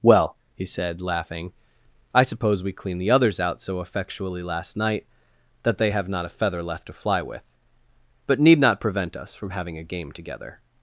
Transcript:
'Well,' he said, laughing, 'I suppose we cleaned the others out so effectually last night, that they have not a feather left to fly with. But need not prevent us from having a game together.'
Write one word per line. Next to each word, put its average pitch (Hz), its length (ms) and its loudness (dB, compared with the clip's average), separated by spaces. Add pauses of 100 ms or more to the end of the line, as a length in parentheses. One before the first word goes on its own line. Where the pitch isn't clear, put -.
'Well,' 104 340 6 (200)
he 95 100 -6
said, 87 360 -6
laughing, 87 500 -6 (600)
'I 127 100 6
suppose 104 400 0
we 95 80 -2
cleaned 92 300 -6
the 95 100 0
others 123 280 4
out 87 220 -2
so 92 200 -6
effectually 92 600 -6
last 85 320 -6
night, 110 300 -2 (580)
that 113 140 2
they 107 140 2
have 101 200 -2
not 90 160 -2
a 85 40 -8
feather 90 340 -2
left 82 240 -8
to - 60 -16
fly 95 280 -2
with. 58 220 -10 (840)
But 131 120 2
need 160 200 8
not 120 220 2
prevent 92 360 -2
us 71 180 -12
from 98 160 -10
having 87 260 -6
a 80 60 -10
game 80 300 -8
together.' 58 480 -12 (220)